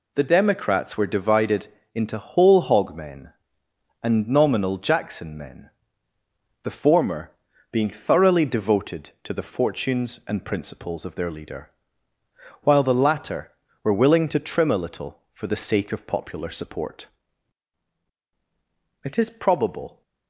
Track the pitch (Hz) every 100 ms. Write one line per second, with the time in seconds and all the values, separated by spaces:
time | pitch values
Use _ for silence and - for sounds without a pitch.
0 | _ - 135 170 208 196 - 95 - -
1 | 101 101 95 107 110 101 - _ _ 117
2 | 107 110 - - 185 190 143 110 92 82
3 | 76 69 65 _ _ _ _ _ _ _
4 | 117 113 107 139 151 113 95 95 - 160
5 | - - 156 151 143 127 - _ _ _
6 | _ _ _ _ _ _ - - 147 170
7 | 120 78 82 _ _ _ _ 113 107 -
8 | - 156 190 175 147 117 98 104 - 82
9 | - _ - 98 - - 120 - - 127
10 | 120 - - 104 - 95 - - 87 85
11 | 87 87 87 78 78 69 - _ _ _
12 | _ _ _ _ - - - 147 131 123
13 | 139 151 - 82 - _ _ _ 107 101
14 | 135 165 160 143 - - 160 104 85 -
15 | 71 - _ - 101 104 - 104 98 104
16 | - - - 78 82 - - - 78 -
17 | - _ _ _ _ _ _ _ _ _
18 | _ _ _ _ _ _ _ _ _ _
19 | 143 180 220 - - 170 107 - - _
20 | _ _